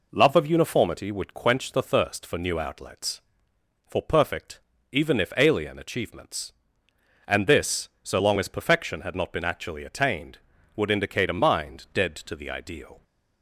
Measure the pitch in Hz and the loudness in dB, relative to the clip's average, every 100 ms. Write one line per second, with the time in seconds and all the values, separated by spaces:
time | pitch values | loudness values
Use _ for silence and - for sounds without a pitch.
0 | _ 95 127 170 151 170 151 156 98 78 | _ 4 6 6 4 2 2 4 2 0
1 | 98 101 85 - 120 127 - 135 - 123 | -6 -6 -8 -2 0 0 0 -4 0 0
2 | 87 - - 87 90 82 76 - 64 - | 0 -6 -10 -6 -4 -4 -6 -10 -18 -10
3 | - - _ _ _ _ _ _ _ 107 | -10 -10 _ _ _ _ _ _ _ -6
4 | - 160 131 80 _ - _ _ _ 135 | 2 2 2 -2 _ -20 _ _ _ -2
5 | 156 123 85 - 151 110 73 - - 127 | 2 0 0 4 4 4 -4 -12 -10 -8
6 | 110 - - - - _ _ _ _ _ | -8 -12 -12 -12 -12 _ _ _ _ _
7 | _ _ - 104 98 135 - - - _ | _ _ 0 0 4 4 4 -6 -6 _
8 | - 98 101 98 90 - - - - 87 | -2 2 4 2 -2 -6 0 0 0 -8
9 | 87 90 85 90 85 82 - 76 71 - | -8 -4 -4 -4 -4 -6 -10 -10 -12 -4
10 | 139 85 - - _ _ _ - 104 104 | -2 -2 -10 -20 _ _ _ -4 -2 0
11 | 98 101 90 90 156 92 73 - - 104 | 0 -2 -2 0 0 0 -4 -16 -8 -2
12 | 90 76 - 78 69 65 67 80 - - | -2 -4 -14 -12 -10 -12 -12 -14 -16 -20
13 | _ _ _ _ | _ _ _ _